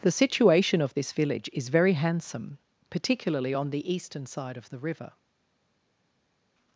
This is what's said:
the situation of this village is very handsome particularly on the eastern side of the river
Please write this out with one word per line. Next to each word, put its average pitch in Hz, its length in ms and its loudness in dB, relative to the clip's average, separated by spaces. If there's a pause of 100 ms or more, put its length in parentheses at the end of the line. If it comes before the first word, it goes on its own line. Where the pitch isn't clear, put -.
the 185 100 4
situation 190 680 4
of 139 140 0
this - 180 -4
village 143 400 -2
is 123 160 -6
very 170 240 4
handsome 151 680 -4 (320)
particularly 147 640 -2
on 139 160 -2
the 147 240 -4
eastern 156 320 -8
side 127 300 -10
of 117 140 -16
the 135 80 -12
river 131 340 -8 (1600)